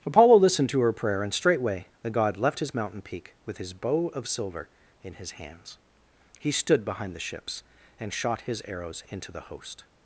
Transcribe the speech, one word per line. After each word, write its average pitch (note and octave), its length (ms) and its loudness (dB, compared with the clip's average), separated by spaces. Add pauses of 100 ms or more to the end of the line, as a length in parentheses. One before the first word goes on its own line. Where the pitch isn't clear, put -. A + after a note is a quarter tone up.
Apollo A3+ 340 10
listened F3+ 320 6
to C3+ 120 2
her A#2 120 4
prayer, G2+ 280 -2
and G2+ 120 -4
straightway B2 540 0 (140)
the A#2 80 -4
god G#2+ 260 0
left A#2+ 240 -2
his C#3+ 140 -6
mountain G#2 280 -6
peak - 340 -14 (100)
with G#2 120 -8
his F#2 160 -10
bow C#3+ 360 -2
of B2 180 -8
silver F2+ 420 -6 (340)
in F#2 120 -12
his F2+ 160 -12
hands. - 460 -16 (640)
He D3+ 120 -2
stood C#3 320 2
behind F#2+ 320 -6
the - 40 -14
ships - 420 -10 (380)
and G#2 120 -8
shot A#2 300 -4
his A#2 240 -6
arrows F2 440 -10
into F#2+ 220 -10
the E2 100 -12
host. - 420 -16 (220)